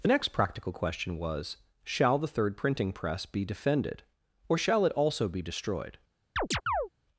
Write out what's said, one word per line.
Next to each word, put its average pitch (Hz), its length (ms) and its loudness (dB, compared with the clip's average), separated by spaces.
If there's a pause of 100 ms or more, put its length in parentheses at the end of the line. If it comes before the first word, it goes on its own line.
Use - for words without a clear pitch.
The 185 80 2
next 254 240 4
practical - 440 0
question 85 460 -4
was, 78 380 -4 (280)
Shall 135 340 2
the 151 100 -2
third 104 280 0
printing 120 360 0
press 85 340 -4
be 98 180 -2
defended, 117 580 0 (460)
or 165 100 2
shall 214 280 4
it 156 60 4
also 147 360 2
be 90 140 -4
destroyed? 87 560 -6 (1200)